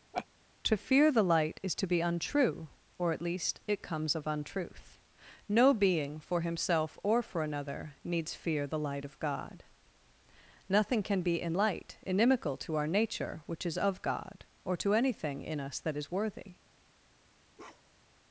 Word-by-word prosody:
To 220 - +4
fear 280 +8 +6
the 230 -6 +5
light 165 -4 +2
is 190 - 0
to 195 - -1
be 175 -1 +2
untrue, 175 - +1 0.3
or 175 -2 +2
at - - -6
least 175 0 -2
it 205 -2 0
comes 155 -2 -1
of 155 -1 -5
untruth. 155 +4 -6 0.5
No 245 +6 +7
being, 165 - +2
for 175 +3 -2
himself 165 -2 0
or 225 +4 +3
for 165 -7 -3
another, 145 0 -5
needs 170 -2 -2
fear 150 -4 -2
the 155 +2 -3
light 140 -2 -3
of 140 +1 -12
God. 145 -2 -4 1.1
Nothing 210 +4 +3
can 195 -2 0
be 170 -1 +1
in 170 -1 -2
light 205 +2 0
inimical 195 - +3
to 160 - -5
our 150 0 0
nature, 205 -3 0
which 170 +1 -6
is 170 - -2
of 200 -2 0
God, 185 0 -4 0.2
or 185 -1 -1
to 200 +3 +2
anything 195 - 0
in 155 -2 -4
us 135 0 -5
that 155 -2 -3
is 150 +1 -5
worthy. 195 -1 -4
170 Hz, 160 wpm, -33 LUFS, 155-200 Hz, 1.1 s, No